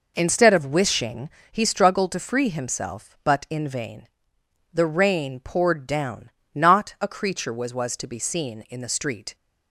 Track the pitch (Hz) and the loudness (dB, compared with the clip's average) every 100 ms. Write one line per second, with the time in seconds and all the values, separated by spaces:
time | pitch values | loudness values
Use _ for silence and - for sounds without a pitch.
0 | _ - 170 - 226 185 135 151 202 - | _ -2 0 6 8 8 2 0 2 0
1 | 113 117 135 - _ - 226 - 185 185 | -4 -8 -12 -16 _ -4 -4 4 4 4
2 | 185 185 - 254 262 156 127 - 92 98 | -2 -4 -4 0 0 -2 -6 -6 -6 -10
3 | - _ - 143 - 156 151 131 107 110 | -16 _ 2 2 0 -6 -4 -6 -8 -12
4 | 120 _ _ _ _ _ _ 160 165 156 | -20 _ _ _ _ _ _ 0 0 4
5 | 202 180 139 131 - 180 175 160 127 147 | 2 2 -4 -8 -4 0 2 0 -2 -4
6 | 135 104 120 _ _ 143 165 196 - - | -4 -8 -16 _ _ 2 6 6 2 -8
7 | 202 - 202 180 - 117 120 123 123 - | -8 -4 -4 -4 -6 -6 -6 -4 -4 -6
8 | - 120 - 175 139 110 - 127 120 - | -10 -8 -6 -4 -6 -10 -14 -12 -6 -4
9 | 151 104 - - _ _ _ | -4 -6 -12 -16 _ _ _